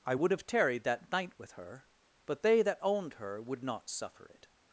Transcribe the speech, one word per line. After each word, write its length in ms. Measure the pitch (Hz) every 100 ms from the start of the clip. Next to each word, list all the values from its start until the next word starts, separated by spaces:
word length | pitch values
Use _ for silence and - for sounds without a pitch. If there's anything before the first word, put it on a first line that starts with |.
I 120 | -
would 180 | 131 175
have 160 | 285 -
tarried 380 | 233 156 120
that 260 | 123 120 -
night 260 | 185 180 -
with 140 | 101
her, 360 | - 87 127 _ _ _ _
but 180 | - 143
they 200 | 220 226
that 160 | 202 180
owned 340 | 190 202 165
her 260 | - 101 104
would 240 | 117 131
not 260 | 127 110 -
suffer 360 | - 101 - 90
it. 200 | - - _ _